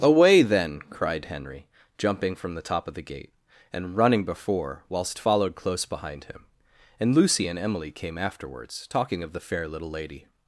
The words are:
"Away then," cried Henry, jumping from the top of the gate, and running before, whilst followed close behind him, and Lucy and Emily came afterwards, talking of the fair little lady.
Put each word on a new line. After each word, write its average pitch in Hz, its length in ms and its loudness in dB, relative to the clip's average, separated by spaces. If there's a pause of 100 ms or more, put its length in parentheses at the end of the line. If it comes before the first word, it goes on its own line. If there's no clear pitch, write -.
"Away 170 400 8
then," 92 380 2 (100)
cried 80 360 -4
Henry, 69 420 -12 (320)
jumping 98 360 -2
from 87 200 -8
the 82 80 -10
top 85 240 -4
of 76 80 -12
the 80 80 -12
gate, 69 280 -14 (400)
and 90 240 -8
running 110 300 4
before, 80 640 -4
whilst 90 300 -4
followed 104 340 2
close 90 320 -4
behind 76 380 -10
him, - 220 -18 (540)
and 120 140 2
Lucy 165 320 4
and 85 140 -4
Emily 87 320 -4
came 82 260 -10
afterwards, 67 720 -8
talking 101 360 -2
of 80 80 -14
the 85 80 -8
fair 85 260 -6
little 78 240 -8
lady. 78 360 -10 (220)